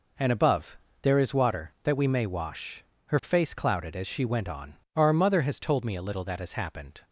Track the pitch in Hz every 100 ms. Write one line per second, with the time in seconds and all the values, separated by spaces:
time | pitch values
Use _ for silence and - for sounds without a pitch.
0 | _ - 131 113 151 87 - - _ _
1 | 135 139 135 135 123 92 78 _ - 139
2 | 139 131 107 87 80 73 - - _ _
3 | _ 143 - 175 160 - 139 92 82 90
4 | 95 - 123 117 95 71 71 - _ 160
5 | 151 156 196 196 139 - - 139 117 92
6 | 95 98 90 87 90 - 85 - 69 -
7 | _